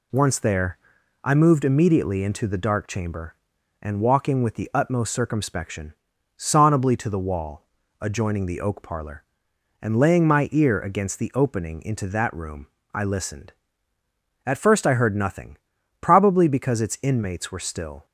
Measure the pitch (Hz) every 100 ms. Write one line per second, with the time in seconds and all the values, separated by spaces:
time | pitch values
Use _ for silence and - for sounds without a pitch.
0 | _ 123 143 - 120 95 92 - _ _
1 | _ _ - 143 165 156 139 135 175 160
2 | 76 98 98 104 110 95 107 104 - 101
3 | 87 82 82 _ _ _ _ _ 104 101
4 | 113 135 - 135 117 - 95 135 131 123
5 | 113 - 120 110 - 90 82 - 76 -
6 | _ _ _ _ - 156 151 147 127 120
7 | 110 98 92 90 76 73 _ _ _ _
8 | 107 104 107 104 92 80 104 98 - 82
9 | 78 73 _ _ _ _ _ _ 110 110
10 | 151 175 160 147 143 147 147 95 101 101
11 | 98 - 117 123 139 98 85 80 - 107
12 | 98 107 117 82 80 76 71 _ _ -
13 | 101 98 - 71 - _ _ _ _ _
14 | _ _ _ _ - 139 208 220 156 123
15 | 117 101 98 - 58 76 _ _ _ _
16 | - 180 202 180 170 127 - 113 110 -
17 | 139 127 98 87 - 92 - - 80 69
18 | _